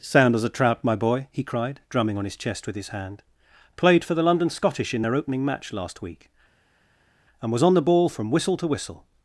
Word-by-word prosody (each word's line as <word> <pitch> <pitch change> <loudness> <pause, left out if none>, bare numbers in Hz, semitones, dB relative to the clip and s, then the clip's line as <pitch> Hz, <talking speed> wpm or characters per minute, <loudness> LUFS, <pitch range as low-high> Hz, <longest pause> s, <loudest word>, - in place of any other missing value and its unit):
"Sound 130 -5 +6
as 115 -1 0
a 120 - 0
trout, 120 -2 +1
my 115 -3 +2
boy!" 120 +5 -1
he 135 - -5
cried, 120 +3 -5
drumming 110 -5 -1
on 100 - -4
his 100 - -8
chest - - -7
with - - -8
his 100 -2 -9
hand. 100 0 -10 0.5
"Played 175 -1 +6
for 170 - -3
the 165 - +1
London 170 0 +3
Scottish 150 -9 -2
in 115 - -1
their 115 +2 -1
opening 135 -2 -2
match 135 -5 -4
last 90 -4 -8
week, - - -15 1.1
and 115 - -4
was 120 - 0
on 180 +2 +7
the 175 - +5
ball 175 0 +4
from 110 -7 -7
whistle 170 +5 +1
to 170 - -4
whistle. 145 -4 -5
130 Hz, 225 wpm, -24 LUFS, 115-165 Hz, 1.1 s, on